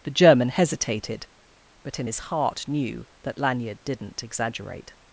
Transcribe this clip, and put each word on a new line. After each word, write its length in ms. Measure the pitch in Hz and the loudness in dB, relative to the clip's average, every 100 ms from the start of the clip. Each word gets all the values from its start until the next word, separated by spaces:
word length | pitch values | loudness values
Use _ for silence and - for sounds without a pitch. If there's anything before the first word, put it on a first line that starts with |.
The 80 | - | -4
German 380 | 135 180 131 123 | 8 8 10 6
hesitated, 760 | 160 175 - - 110 - 110 - - _ _ _ - | 2 2 0 -4 -4 -6 -10 -12 -20 _ _ _ -16
but 160 | 143 - | -12 -8
in 80 | |
his 140 | 120 110 | -6 -8
heart 460 | - 160 131 - - | -6 -2 -2 -2 -4
knew 400 | 147 120 117 117 _ | -2 -2 -6 -14 _
that 160 | 139 - | -10 -2
Lanyard 400 | 135 127 117 104 | -2 -2 -4 -8
didn't 380 | - 131 104 - | -8 -8 -8 -10
exaggerate. 720 | 113 - 117 - 98 87 - - - | -10 -6 -4 -6 -12 -14 -16 -20 -20